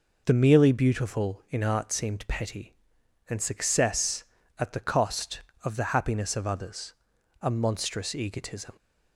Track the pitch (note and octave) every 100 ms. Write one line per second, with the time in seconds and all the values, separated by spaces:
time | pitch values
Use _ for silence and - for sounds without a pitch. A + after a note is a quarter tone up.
0 | _ _ - B2 C3+ D3+ C#3+ B2+ B2+ A#2+
1 | A#2+ - G2+ F#2+ _ A#2 A2 A2 - -
2 | A2+ G2+ - - A2 G2+ - _ _ _
3 | _ _ _ A2+ - - - - A#2 -
4 | - - - _ _ - - B2 - C3+
5 | G#2 - - - - _ C3 A2 A#2 C3
6 | A#2+ G#2+ G2 - G2+ G2 F#2 - - _
7 | _ _ _ _ C#3 A2+ A2+ A2 - G#2+
8 | - - G#2+ A2+ - G2+ - - _ _
9 | _